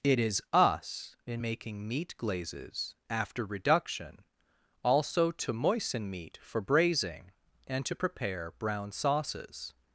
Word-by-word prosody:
It 135 -3 +5
is 110 -4 +2
us - - +4
in 120 -1 -5
making 115 -2 -5
meat 140 +10 -3
glazes 90 -7 -4
after 115 +1 -2
reduction, 100 -2 +1 0.6
also 155 +6 +4
to 165 - -3
moisten 120 - 0
meat 90 -4 -9
for 115 - -3
braising 110 - +3 0.3
and 130 0 -3
to - - -1
prepare 95 - -3
brown 105 -2 -4
sauces. 145 +5 -1
115 Hz, 120 wpm, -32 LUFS, 100-140 Hz, 0.6 s, It